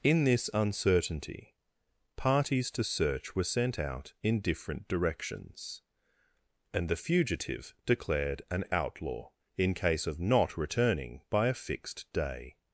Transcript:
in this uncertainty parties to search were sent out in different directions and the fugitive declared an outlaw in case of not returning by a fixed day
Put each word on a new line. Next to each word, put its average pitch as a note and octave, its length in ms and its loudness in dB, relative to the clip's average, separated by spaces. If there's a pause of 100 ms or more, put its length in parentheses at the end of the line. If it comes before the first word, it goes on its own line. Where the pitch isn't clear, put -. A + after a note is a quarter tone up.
in D#3 200 6
this B2 300 4
uncertainty G2 1000 2 (600)
parties C3+ 560 0
to A#2+ 120 -2
search - 520 0
were F#2 80 0
sent - 360 0
out C#2+ 440 -6
in A2 180 2
different - 480 -4
directions - 960 -4 (880)
and F2 160 -2
the E2 80 0
fugitive B2 800 -2 (100)
declared C#2+ 680 0
an F#2 220 -2
outlaw C#2 600 -4 (240)
in F#2 180 2
case E2 320 0
of D2+ 120 -4
not F#2+ 380 2
returning D2+ 720 -2
by G#2+ 200 2
a C3 60 0
fixed - 600 -8
day B1+ 420 -4 (180)